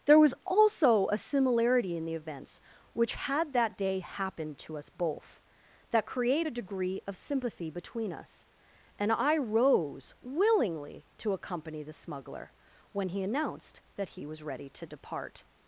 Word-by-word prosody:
There 300 +1 +11
was 300 -4 +8
also 360 - +6
a 210 - +2
similarity 245 -6 +4
in 165 -1 -4
the 165 0 -3
events 155 -4 -2 0.3
which 235 -1 +2
had 290 +1 -1
that 230 -3 +2
day 190 -1 0
happened 170 -6 -6
to 155 - -8
us 145 - -8
both, 165 -4 -5 0.5
that 225 -3 +3
create 260 +8 +1
a 315 - -2
degree 190 -5 -4
of 200 -2 -6
sympathy 245 - -1
between 215 +6 -5
us; - - -10 0.5
and 205 +2 +1
I 295 +7 +4
rose 225 - +2
willingly 250 - +1
to 210 -3 -1
accompany 160 -5 -6
the 155 +1 -12
smuggler, 145 -4 -8 0.4
when 195 -2 -2
he 195 +2 -3
announced 260 +11 -3 0.2
that 200 -2 -4
he - - -11
was 155 +1 -9
ready 140 -2 -7
to - - -8
depart. - - -9
200 Hz, 155 wpm, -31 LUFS, 165-255 Hz, 0.5 s, There